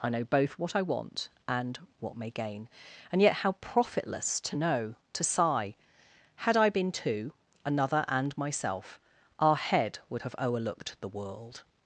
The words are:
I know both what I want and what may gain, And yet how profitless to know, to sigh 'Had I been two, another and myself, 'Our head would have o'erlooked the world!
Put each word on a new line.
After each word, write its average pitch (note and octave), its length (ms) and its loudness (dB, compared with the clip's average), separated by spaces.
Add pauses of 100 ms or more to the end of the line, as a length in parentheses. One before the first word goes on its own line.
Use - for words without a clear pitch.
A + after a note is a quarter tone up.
I B2 80 -2
know A#2 140 0
both C#3 340 2
what E3+ 180 -6
I G3 60 2
want C#3 480 -4 (180)
and B2 300 -2 (220)
what A2 180 -6
may A2+ 120 -8
gain, A2 380 -8 (440)
And F#3 100 4
yet G3+ 120 8
how F#3+ 200 0
profitless - 880 -2
to - 140 -6
know, C3 400 0 (180)
to - 100 -2
sigh C#3+ 520 0 (640)
'Had A3+ 200 2
I A3 120 6
been F#3 220 0
two, A2+ 420 -2 (320)
another C#3+ 420 2
and C3+ 300 0
myself, B2+ 640 -4 (400)
'Our D#3 160 6
head C#3 440 0 (100)
would A#2+ 140 -6
have B2 180 -8
o'erlooked A#2 640 -2
the G2+ 80 -6
world! G#2 540 -10 (240)